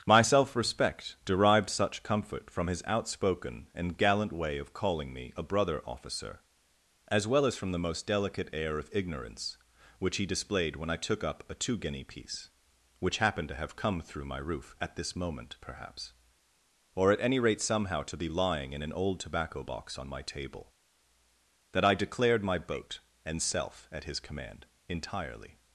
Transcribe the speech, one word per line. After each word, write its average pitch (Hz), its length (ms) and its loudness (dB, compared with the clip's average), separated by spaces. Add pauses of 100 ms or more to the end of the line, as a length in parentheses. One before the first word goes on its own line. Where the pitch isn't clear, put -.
My 110 160 12
self 139 340 6
respect - 680 0
derived 101 440 6
such - 360 -2
comfort - 440 -2
from 87 180 -2
his 87 180 -2
outspoken 95 880 -2
and 87 220 -4
gallant 101 340 4
way 78 260 -2
of 69 160 -8
calling 78 400 -2
me 62 220 -12
a 87 80 -6
brother 87 420 0
officer - 540 -10 (720)
(as 107 160 2
well 139 180 4
as 117 120 0
from 95 160 -2
the 87 120 0
most 82 220 -4
delicate 101 460 0
air 78 260 -2
of 71 140 -10
ignorance 73 640 -4 (420)
which 92 160 0
he 101 100 0
displayed 90 520 0
when 80 120 -6
I 82 60 0
took - 300 -2
up 76 240 -4
a 95 60 -10
two 123 220 -2
guinea 71 280 -6
piece - 440 -14 (520)
which 92 160 0
happened 95 320 0
to 65 80 -8
have 76 180 -6
come 95 260 -2
through 73 240 -10
my 67 140 -8
roof 71 420 -6
at - 160 -6
this 85 200 -8
moment 80 440 -6
perhaps, - 520 -14 (840)
or 95 160 6
at 104 100 4
any 127 180 2
rate 113 240 4
somehow 95 400 0
to - 160 -8
be 82 100 -2
lying 80 440 0
in 73 100 -6
an 76 100 -6
old 92 260 0
tobacco 80 440 -4
box - 360 -10
on 67 120 -10
my 67 120 -8
table), 67 520 -10 (1000)
that 92 140 4
I 101 100 8
declared 113 480 2
my 92 140 2
boat - 420 -6 (240)
and 82 180 -4
self - 520 -4
at 76 100 -8
his 69 160 -8
command 65 460 -12 (240)
entirely. 82 680 -8 (180)